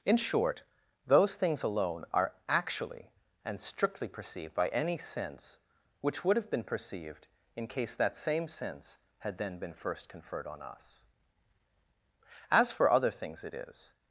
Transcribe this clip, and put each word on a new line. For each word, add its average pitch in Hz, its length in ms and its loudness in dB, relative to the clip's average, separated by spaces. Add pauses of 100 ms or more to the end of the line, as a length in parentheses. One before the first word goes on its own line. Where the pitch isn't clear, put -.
In - 120 6
short, 92 460 0 (420)
those 170 300 6
things 160 260 0
alone 98 520 0
are 92 200 4 (160)
actually - 600 -2 (340)
and 104 140 -4
strictly - 480 -2
perceived 90 480 -10
by 90 140 4
any 160 280 0
sense, - 640 -8 (420)
which 143 240 -2
would 196 120 6
have 220 120 -2
been 120 140 0
perceived 85 640 -6 (280)
in 117 120 -6
case 120 280 -4
that 107 200 2
same 160 320 0
sense 78 500 -8 (220)
had 98 180 -4
then 98 220 -4
been 87 140 -6
first - 360 -6
conferred 78 380 -8
on 73 140 -10
us. - 420 -14 (1500)
As 220 220 6
for - 180 4
other 127 220 6
things, 82 320 -8
it 78 100 -8
is - 400 -10 (160)